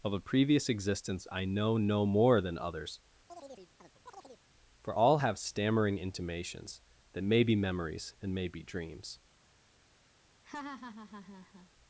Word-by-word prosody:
Of 105 - -3
a 100 - -2
previous 135 - +3
existence 100 -4 -3
I 95 +1 -4
know 105 +4 0
no 105 -1 +2
more 110 +3 +6
than 90 -3 -5
others, - - -8 1.8
for - - -7
all 150 +1 +6
have 135 -9 0
stammering 105 -1 0
intimations 85 -8 -8 0.3
that 90 - -7
may 115 +4 +5
be 115 -2 +3
memories 90 -5 -4
and 95 -1 -5
may 95 -1 -3
be 85 -1 -12
dreams. 80 -9 -11
100 Hz, 115 wpm, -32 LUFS, 90-110 Hz, 1.8 s, more